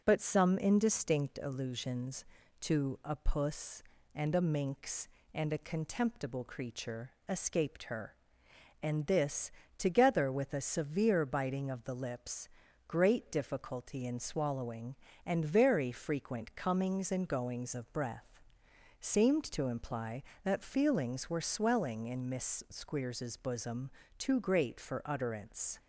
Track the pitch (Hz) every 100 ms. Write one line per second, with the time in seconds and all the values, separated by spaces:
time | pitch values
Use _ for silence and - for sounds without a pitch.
0 | - 208 - 196 180 190 196 202 220 -
1 | - 151 143 - 143 135 131 120 131 123
2 | 123 131 - - _ _ - 151 139 127
3 | - 147 - 151 147 - - - - -
4 | _ - 151 175 175 151 139 139 - -
5 | - - _ - 151 151 - 160 156 -
6 | 240 - 131 127 120 - 123 - - 113
7 | 123 _ - 190 - 175 147 - - 113
8 | 101 _ _ _ _ - - _ 156 151
9 | 147 190 143 - - - - - 185 175
10 | 262 202 139 131 139 143 - - 147 165
11 | 226 185 143 143 131 135 139 127 123 123
12 | 127 120 - - - - - _ - 165
13 | 185 240 - - - 135 - 127 - 135
14 | 123 120 - 165 147 135 120 113 117 135
15 | - - - 170 151 196 269 190 127 117
16 | - 143 - 123 - - 190 185 190 190
17 | 185 185 180 135 123 120 127 123 117 156
18 | 127 113 - - - - _ - - -
19 | - 208 233 302 - - 131 117 - 117
20 | 113 120 - - 190 - - 269 294 226
21 | 120 127 - 170 - - 214 240 143 110
22 | 113 127 127 127 - - - - - 147
23 | 127 120 120 - 131 120 120 117 135 -
24 | - - - 262 185 185 123 - - 131
25 | - 143 123 110 101 - - -